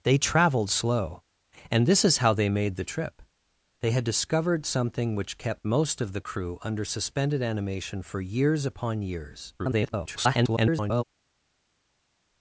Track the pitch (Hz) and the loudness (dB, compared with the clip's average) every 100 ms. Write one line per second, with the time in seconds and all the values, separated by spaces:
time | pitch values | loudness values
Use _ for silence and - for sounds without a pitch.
0 | 120 139 - 156 170 131 101 - 117 120 | 4 2 4 4 4 2 0 0 0 0
1 | 82 85 _ _ _ - - 117 120 196 | -2 -8 _ _ _ -20 -2 2 4 4
2 | 165 - 120 104 104 101 104 92 - - | 4 4 2 4 2 2 0 -2 -6 -6
3 | 160 _ - _ _ _ _ _ 117 127 | -8 _ -20 _ _ _ _ _ -2 0
4 | 113 - - 160 165 170 - 135 120 - | 0 -2 0 0 2 -2 0 -2 0 0
5 | 117 104 98 - 117 107 107 127 156 - | -2 -2 -4 -6 -6 -4 0 2 0 -2
6 | 110 98 - 101 90 87 110 107 104 110 | -4 -4 -6 -6 -6 -6 -4 -4 -4 -4
7 | - - 143 147 120 107 98 95 - 98 | -4 -2 -2 0 -2 -2 -2 -4 -6 -8
8 | - 98 95 113 143 156 139 - 117 110 | -6 -6 -4 0 2 2 -2 -4 -4 -2
9 | 98 85 76 - - _ 95 107 104 104 | -4 -6 -8 -14 -18 _ 0 0 0 -4
10 | 80 - - 120 117 113 113 160 104 117 | -6 -2 0 4 2 4 2 2 0 0
11 | - _ _ _ _ _ _ _ _ _ | -2 _ _ _ _ _ _ _ _ _
12 | _ _ _ _ | _ _ _ _